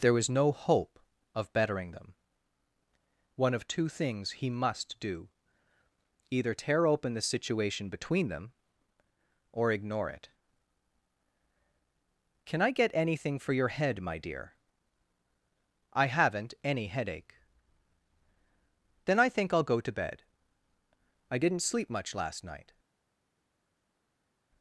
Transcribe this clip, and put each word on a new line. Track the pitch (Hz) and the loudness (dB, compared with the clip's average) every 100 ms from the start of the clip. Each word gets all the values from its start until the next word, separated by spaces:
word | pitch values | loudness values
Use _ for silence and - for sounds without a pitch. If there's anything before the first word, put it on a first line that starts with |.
There | 123 | 6
was | 120 113 | 4 2
no | 131 147 | 2 2
hope | 139 - 131 - - _ _ _ | 2 4 4 2 -12 _ _ _
of | 110 104 | -6 -2
bettering | 113 107 98 90 | 0 2 0 -6
them. | - - - _ _ _ _ _ _ _ _ _ _ _ | -12 -18 -20 _ _ _ _ _ _ _ _ _ _ _
One | - 127 | 0 0
of | 120 - | 0 -4
two | - 160 | -2 -2
things | - 147 104 98 | -2 -4 -2 -8
he | - 131 | -4 -4
must | 120 127 110 - - | 0 -2 -2 -10 -8
do, | 110 85 - _ _ _ _ _ _ _ _ _ _ | -6 -6 -10 _ _ _ _ _ _ _ _ _ _
either | 127 120 | -2 0
tear | 110 - 151 165 | -2 0 2 4
open | 147 127 | 2 0
the | 113 | -2
situation | - 123 - 110 104 - 101 | -2 -4 -2 0 0 -2 -8
between | 92 - 175 143 | -10 -2 0 0
them, | 76 110 _ _ _ _ _ _ _ _ _ _ | -4 -10 _ _ _ _ _ _ _ _ _ _
or | 113 117 | 0 2
ignore | 107 104 107 85 | 2 -2 -2 -4
it. | 71 - _ _ _ _ _ _ _ _ _ _ _ _ _ _ _ _ _ _ _ _ _ | -6 -18 _ _ _ _ _ _ _ _ _ _ _ _ _ _ _ _ _ _ _ _ _
"Can | - 165 | -4 2
I | 220 | 2
get | 262 226 | 4 2
anything | 160 165 156 151 139 | 2 2 0 -2 -4
for | - | 0
your | 131 127 | 0 0
head, | - 147 104 | 0 -2 -2
my | 90 80 | -6 -6
dear?" | 80 67 58 _ _ _ _ _ _ _ _ _ _ _ _ _ _ | -8 -10 -12 _ _ _ _ _ _ _ _ _ _ _ _ _ _
"I | - 135 | 2 2
haven't | 139 143 104 107 - | 4 4 2 -6 -6
any | 139 135 104 | -2 -2 -2
headache." | 120 104 82 - _ _ _ _ _ _ _ _ _ _ _ _ _ _ _ _ _ | -4 -4 -8 -12 _ _ _ _ _ _ _ _ _ _ _ _ _ _ _ _ _
"Then | - 196 | 2 4
I | 247 | 4
think | - 190 | 4 2
I'll | 170 147 | 2 4
go | 117 | 2
to | 120 | 0
bed. | 101 85 - _ _ _ _ _ _ _ _ _ _ _ | -4 -6 -6 _ _ _ _ _ _ _ _ _ _ _
I | 127 | 0
didn't | 170 180 - | 0 0 0
sleep | 240 208 | -2 -2
much | 110 - | -4 -4
last | 101 82 - | -4 -4 -6
night." | 87 73 - _ _ _ _ _ _ _ _ _ _ _ _ _ _ _ _ _ _ _ | -12 -14 -16 _ _ _ _ _ _ _ _ _ _ _ _ _ _ _ _ _ _ _